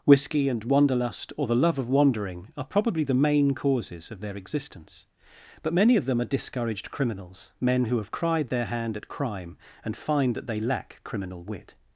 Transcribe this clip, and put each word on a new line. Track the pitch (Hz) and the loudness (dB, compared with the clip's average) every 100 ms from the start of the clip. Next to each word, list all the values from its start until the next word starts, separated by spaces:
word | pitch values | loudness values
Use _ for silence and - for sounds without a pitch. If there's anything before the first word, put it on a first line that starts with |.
Whisky | - 139 - 151 139 | 10 8 8 0 0
and | 117 | -2
Wanderlust, | 113 139 143 127 120 - - - | 2 4 4 2 -2 -6 -10 -4
or | |
the | 120 | 0
love | 120 165 139 | 2 2 0
of | 120 | 2
wandering, | 135 143 110 98 87 92 - | 4 4 2 -4 -8 -12 -12
are | |
probably | 131 196 220 160 | -2 0 0 -2
the | 147 | 0
main | 127 147 147 139 | 2 4 4 2
causes | 131 139 131 98 87 - | 2 0 0 -2 -10 -12
of | 92 | -10
their | 104 | -8
existence; | 98 95 147 - 90 80 - - _ _ - - - | -8 -6 -6 -6 -14 -16 -20 -20 _ _ -20 -20 -8
but | 160 | -2
many | 170 220 | 4 4
of | 233 | 4
them | 123 120 | 2 0
are | |
discouraged | 120 131 - 127 117 107 - | 0 -2 -2 -4 -4 -4 -8
criminals, | - 127 98 90 92 - _ | -4 -2 -4 -12 -16 -20 _
men | 123 127 | 0 2
who | 113 120 | 2 0
have | 104 | -2
cried | - 170 160 135 | -4 0 0 0
their | 123 | -2
hand | 117 117 117 104 | -2 -4 -4 -6
at | - | -10
crime | - 131 101 87 - - - | -6 -4 -4 -8 -14 -20 -10
and | - | -8
find | 107 - 151 143 | -6 -2 2 2
that | - - | 0 -4
they | 107 | -4
lack | 113 117 - - | -2 -4 -6 -18
criminal | - 107 92 90 | -8 -6 -6 -8
wit. | 90 95 - - _ | -10 -10 -12 -20 _